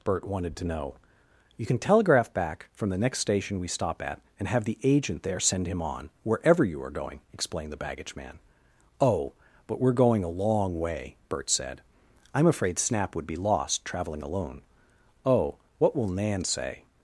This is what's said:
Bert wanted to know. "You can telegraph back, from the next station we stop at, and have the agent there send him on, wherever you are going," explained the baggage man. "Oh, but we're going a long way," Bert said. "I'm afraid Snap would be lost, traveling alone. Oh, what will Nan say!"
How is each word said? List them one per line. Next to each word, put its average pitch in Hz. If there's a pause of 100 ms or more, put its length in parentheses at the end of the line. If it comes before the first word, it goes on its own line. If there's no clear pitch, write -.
Bert 95
wanted 90
to 92
know. 76 (640)
"You 113
can 127
telegraph 175
back, 82
from 110
the 92
next 120
station 101
we 90
stop -
at, 71 (160)
and -
have 110
the 110
agent 139
there 92
send 92
him 90
on, 69 (140)
wherever 151
you 76
are 65
going," 67 (140)
explained 78
the 71
baggage 71
man. 67 (600)
"Oh, 104 (320)
but -
we're 127
going 117
a 85
long 98
way," 82 (120)
Bert 69
said. 65 (500)
"I'm 147
afraid 98
Snap 101
would 76
be 80
lost, 90
traveling 85
alone. 76 (640)
Oh, 104 (200)
what 175
will 117
Nan 101
say!" - (200)